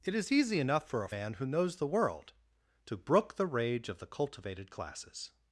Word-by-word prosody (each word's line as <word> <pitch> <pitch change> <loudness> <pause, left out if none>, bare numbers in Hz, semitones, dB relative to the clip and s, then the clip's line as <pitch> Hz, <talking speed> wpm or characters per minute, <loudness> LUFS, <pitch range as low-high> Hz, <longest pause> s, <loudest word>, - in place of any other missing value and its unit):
It 190 - -2
is 220 0 -1
easy 270 - +5
enough 150 +2 +2
for 115 - -2
a 95 - -8
man 105 +1 -5
who 135 - -5
knows 170 +6 +1
the 150 - 0
world - - 0 0.5
to 110 - -6
brook 195 - +4
the 195 - +2
rage 120 - -1
of 95 -5 -7
the - - -12
cultivated 100 -9 -6
classes. - - -9
140 Hz, 205 wpm, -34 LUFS, 110-180 Hz, 0.5 s, easy